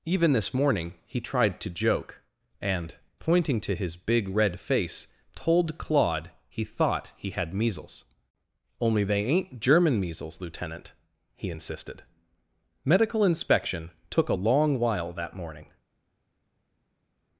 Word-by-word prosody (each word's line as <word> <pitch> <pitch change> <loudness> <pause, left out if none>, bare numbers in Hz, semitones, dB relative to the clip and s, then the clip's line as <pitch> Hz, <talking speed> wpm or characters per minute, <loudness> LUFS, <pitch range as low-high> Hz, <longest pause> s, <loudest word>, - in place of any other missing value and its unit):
Even 170 -3 +3
this 110 -6 +2
morning 130 -11 +1
he 125 - -4
tried 115 -5 +1
to - - -4
joke, 85 - -1 0.4
and 90 -4 -2 0.2
pointing 160 -9 +2
to 110 - -1
his 90 -5 -4
big 110 +4 0
red 100 -2 +1
face - - -1 0.3
told 165 -1 +2
Claude 85 - +1 0.2
he 110 - -4
thought 105 - -1
he 100 - -6
had 90 -2 -4
measles. 110 0 -3 0.7
"Only 110 -3 +2
they 100 0 +1
ain't 140 -2 0
German 140 +1 +5
measles, 80 -2 -5
Lieutenant," 85 -1 -8 0.4
he - - -5
insisted. - - -5 0.8
Medical 215 +6 +4
inspection 90 - +2 0.2
took - - +2
a - - +3
long 135 +8 +3
while 100 -8 0
that 85 0 -7
morning. 80 -4 -11
110 Hz, 130 wpm, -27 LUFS, 90-145 Hz, 0.8 s, German